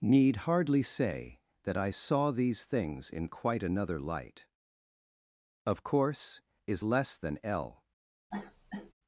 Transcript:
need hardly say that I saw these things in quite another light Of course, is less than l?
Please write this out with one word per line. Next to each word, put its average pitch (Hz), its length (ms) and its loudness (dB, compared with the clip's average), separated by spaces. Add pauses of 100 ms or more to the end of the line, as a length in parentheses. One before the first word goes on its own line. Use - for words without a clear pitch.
need 131 340 6
hardly 143 460 2
say 67 580 -4 (240)
that 92 140 -2
I 98 140 0
saw 143 420 0
these 123 320 0
things 76 460 -2
in 82 180 -4
quite 117 340 -2
another 92 380 0
light 71 460 -8 (1200)
Of 104 160 0
course, - 580 0 (280)
is 101 160 -2
less 120 340 0
than 73 260 -4
l? 82 440 -6 (1200)